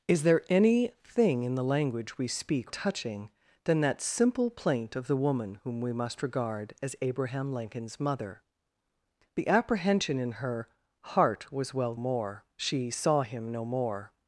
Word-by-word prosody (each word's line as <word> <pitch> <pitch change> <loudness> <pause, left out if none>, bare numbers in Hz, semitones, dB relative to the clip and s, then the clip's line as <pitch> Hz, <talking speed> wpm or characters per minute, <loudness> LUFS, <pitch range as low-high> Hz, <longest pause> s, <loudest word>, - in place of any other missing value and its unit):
Is 175 -5 +4
there 165 -1 +7
any 225 +6 +6
thing 185 - +3
in 125 +1 -1
the 130 - 0
language 130 -4 0
we 130 - -2
speak 125 0 -2
touching 110 - -4 0.3
than 165 -2 +4
that 140 -3 +2
simple 245 0 +3
plaint 125 - -2
of 130 -1 -5
the 140 - +2
woman 120 -8 -1
whom 120 -2 -5
we 120 0 -2
must 120 +3 -4
regard 115 -6 -3
as 135 -1 -5
Abraham 135 +1 -2
Lincoln's 115 0 -8
mother? 130 -9 -3 0.9
The - - -2
apprehension 200 - +3
in 120 -1 -2
her 115 -1 -5 0.3
"heart" - - +2
was 135 0 -4
well 120 -3 -1
more. 115 -4 -3
She 125 -4 -1
"saw 150 +4 +3
him 115 -3 -7
no 115 -1 -5
more." 115 -4 -3
130 Hz, 160 wpm, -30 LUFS, 115-150 Hz, 0.9 s, there